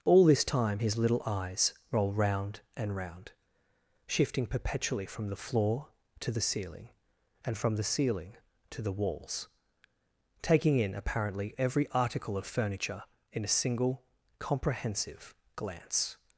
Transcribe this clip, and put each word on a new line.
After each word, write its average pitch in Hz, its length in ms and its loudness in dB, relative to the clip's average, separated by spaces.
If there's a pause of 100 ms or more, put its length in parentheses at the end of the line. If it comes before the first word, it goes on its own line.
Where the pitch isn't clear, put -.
All 180 220 10
this 151 180 8
time 110 360 2
his 107 200 0
little 117 300 4
eyes 95 480 -2 (160)
roll 101 220 2
round 101 480 0 (160)
and 101 180 -4
round, 90 380 -10 (720)
shifting 131 400 0
perpetually 120 600 -2
from 107 220 -6
the 98 80 -2
floor 113 520 0 (320)
to - 100 -2
the 110 100 -2
ceiling, 95 500 -6 (540)
and 117 140 -4
from 110 180 0
the 107 60 0
ceiling 104 540 0 (340)
to - 120 -10
the 104 100 -2
walls, 95 560 -4 (920)
taking 156 360 4
in 101 160 0
apparently 101 640 -4
every 131 300 0
article 120 480 -2
of 95 100 -4
furniture 101 560 -4 (300)
in 110 120 -4
a 101 40 -4
single 127 540 0 (360)
comprehensive - 960 -4 (220)
glance. - 640 -6 (180)